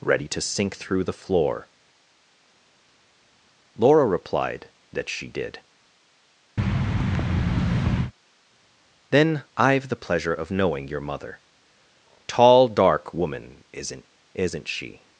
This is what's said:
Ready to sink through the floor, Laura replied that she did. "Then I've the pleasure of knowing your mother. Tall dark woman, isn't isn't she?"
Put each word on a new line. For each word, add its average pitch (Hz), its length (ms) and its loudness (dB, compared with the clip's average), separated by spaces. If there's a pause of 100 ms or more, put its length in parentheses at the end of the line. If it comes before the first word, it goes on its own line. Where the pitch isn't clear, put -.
Ready 73 260 0
to - 120 -6
sink - 340 -4
through 92 280 -2
the 87 100 -4
floor, 73 540 -2 (2000)
Laura 139 300 6
replied 69 580 -4 (260)
that - 160 -6
she - 220 -10
did. 60 300 -10 (3500)
"Then 151 320 2 (140)
I've 131 320 2
the 127 140 -6
pleasure 82 320 -2
of 80 180 -6
knowing 82 340 0
your 71 140 -8
mother. 71 400 -12 (880)
Tall 123 400 8
dark 95 440 2
woman, 67 600 -6
isn't - 320 -12 (300)
isn't 82 340 -6
she?" - 380 -12 (140)